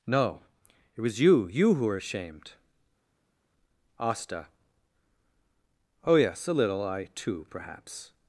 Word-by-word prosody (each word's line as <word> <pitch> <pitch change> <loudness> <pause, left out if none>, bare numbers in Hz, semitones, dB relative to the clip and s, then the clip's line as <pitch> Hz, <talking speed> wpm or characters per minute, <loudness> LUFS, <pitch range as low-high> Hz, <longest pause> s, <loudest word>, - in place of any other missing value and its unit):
No, 125 - +1 0.6
it - - -11
was 115 -1 -3
you, 145 - +6
you 200 - +4
who 120 - -2
were 105 -3 -1
ashamed. 90 -5 -9 1.4
AsTA. 115 -2 -5 1.6
Oh, 165 - +6
yes, 155 - +2
a 175 - 0
little, 100 -8 0
I, 95 -1 -6
too, - - -7
perhaps. - - -14
115 Hz, 115 wpm, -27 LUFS, 95-140 Hz, 1.6 s, you